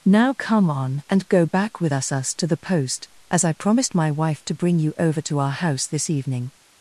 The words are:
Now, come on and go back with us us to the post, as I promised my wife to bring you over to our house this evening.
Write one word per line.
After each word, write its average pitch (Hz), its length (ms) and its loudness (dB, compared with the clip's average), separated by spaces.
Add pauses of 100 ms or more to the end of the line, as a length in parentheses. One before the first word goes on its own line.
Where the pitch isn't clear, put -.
Now, 220 280 6
come 214 340 2
on 139 440 -2
and 190 180 0
go 180 160 6
back 190 380 -2
with 151 120 0
us 139 220 -2
us 131 220 -4
to - 120 -4
the 160 120 -2
post, 151 500 -4 (220)
as 180 140 2
I 160 80 2
promised 220 420 0
my 156 160 2
wife 156 340 -2
to 175 100 -6
bring 175 240 0
you 156 200 0
over 160 240 0
to 147 160 -4
our 139 140 0
house 143 340 -2
this - 240 -4
evening. 131 400 -4 (300)